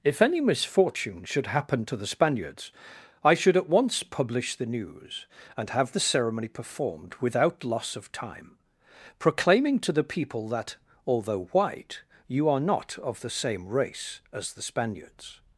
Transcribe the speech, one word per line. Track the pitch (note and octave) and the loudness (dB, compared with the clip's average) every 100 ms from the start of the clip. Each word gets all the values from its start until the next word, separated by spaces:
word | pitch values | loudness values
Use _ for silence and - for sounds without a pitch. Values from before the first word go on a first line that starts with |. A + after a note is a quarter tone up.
If | C#3+ - | 0 4
any | B3 E4+ | 4 6
misfortune | C4+ C3+ - - F3+ - A#2 F2 | 2 2 2 4 4 0 -8 -8
should | F#2 D3 B2 | -4 -4 0
happen | D3 - B2+ A2 | -2 0 -2 -2
to | A2+ | -6
the | G2+ | -6
Spaniards, | - D#3 B2+ D2+ - - - - - - _ | 4 4 4 -4 -10 -18 -18 -20 -20 -20 _
I | D3 | 4
should | E3 F#3+ F3+ | 6 6 6
at | F3+ | 4
once | F#3 B3+ - | 4 4 -2
publish | - - A#2+ A#2+ - | -6 -4 -2 -2 -4
the | - A#2 | -6 -4
news, | A#2+ F2+ D2 - - - - - - | -4 -6 -12 -14 -16 -16 -20 -14 -10
and | A2 | -2
have | B2 C3 | 0 0
the | - | 0
ceremony | - C#3 A#2 A2+ A2 | 0 2 0 -2 -6
performed | - A#2 - C3 D#2 F2 | -10 -12 -6 -6 -6 -14
without | - B2 A#2+ D#3+ - | -4 -2 2 2 0
loss | B2 A2+ - - | -4 -4 -6 -12
of | - | -12
time; | - A#2 D#2 - _ _ _ _ - - _ | -12 -12 -14 -20 _ _ _ _ -20 -20 _
proclaiming | E3 - - G#3 C#4+ C4+ | 0 2 4 4 4 0
to | - | 2
the | D#3 | 0
people | D3+ F#3 C#3+ A#2 A2 | 0 -4 -4 -4 -4
that, | A#2 - - _ _ | -6 -6 -14 _ _
although | - A#2+ G#2 G2+ F2+ | 0 0 0 -4 0
white, | F#3 F#3+ - - - _ _ _ | 2 2 -4 -14 -18 _ _ _
you | C3 D3+ | 0 2
are | C#3 | 2
not | D#3+ F3 - - | 2 0 -4 -8
of | C3 A2 | -8 -6
the | A#2+ | -8
same | - C3 G2 F2+ | -4 -2 -4 -2
race | B2 A2+ - - - _ | -2 -2 -4 -12 -14 _
as | G#2 F#2+ | -10 -10
the | - | -10
Spaniards. | - - A#2 F2+ - _ - - _ | -6 -2 -2 -4 -12 _ -20 -20 _